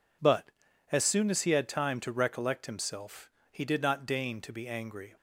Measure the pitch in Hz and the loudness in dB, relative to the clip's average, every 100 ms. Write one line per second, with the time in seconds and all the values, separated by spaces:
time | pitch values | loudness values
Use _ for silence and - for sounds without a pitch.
0 | _ _ 151 113 - _ _ _ _ 147 | _ _ 6 6 0 _ _ _ _ 2
1 | - 202 214 185 175 151 131 - 143 123 | 4 2 2 2 4 2 2 -2 -2 -2
2 | 127 120 127 - 123 135 - 101 - 101 | -4 0 0 2 -2 -2 -6 -6 -6 -8
3 | 104 - - _ _ - 139 151 139 139 | -12 -16 -20 _ _ -8 -2 2 2 0
4 | 131 135 127 110 - 113 120 117 113 104 | -2 -2 -2 -6 -10 -10 -6 -6 -6 -10
5 | 101 - | -14 -16